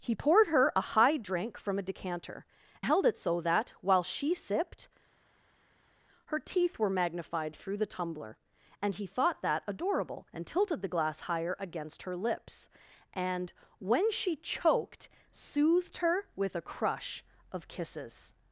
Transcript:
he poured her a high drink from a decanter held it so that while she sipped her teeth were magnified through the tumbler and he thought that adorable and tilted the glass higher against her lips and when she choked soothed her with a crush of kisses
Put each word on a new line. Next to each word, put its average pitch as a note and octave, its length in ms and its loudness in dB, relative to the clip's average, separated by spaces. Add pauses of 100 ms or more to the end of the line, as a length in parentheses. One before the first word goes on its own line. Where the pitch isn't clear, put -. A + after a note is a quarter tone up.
he A#3 140 -2
poured F#4 320 6
her D4 280 4
a F#3 60 4
high C#4+ 360 4
drink F#3+ 420 -4
from G3 180 -2
a G3 60 -2
decanter F3+ 600 -6 (380)
held D4 240 2
it A3 140 4
so E3+ 200 0
that E3+ 320 2 (100)
while F#3 200 4
she D4 320 -2
sipped - 540 -4 (1400)
her D4+ 120 -2
teeth - 400 0
were G#3 100 4
magnified E3+ 640 -2
through G3 220 -6
the G3+ 100 0
tumbler D#3 520 -6 (440)
and G3+ 120 0
he F#3+ 120 -6
thought D4 360 0
that D#3+ 260 0
adorable G3+ 640 -4
and - 160 -6
tilted F4 340 0
the F#3 60 -4
glass D#3 340 -2
higher E3+ 380 -2
against D#3+ 440 -8
her F3+ 120 -4
lips - 540 -4 (420)
and F3+ 400 -4 (280)
when D4 300 2
she F4 280 -2
choked - 720 0 (200)
soothed E4 680 0
her F4 300 0 (100)
with G3 180 -2
a E3+ 60 -2
crush - 600 -4 (300)
of F3 160 -8
kisses - 680 -8 (180)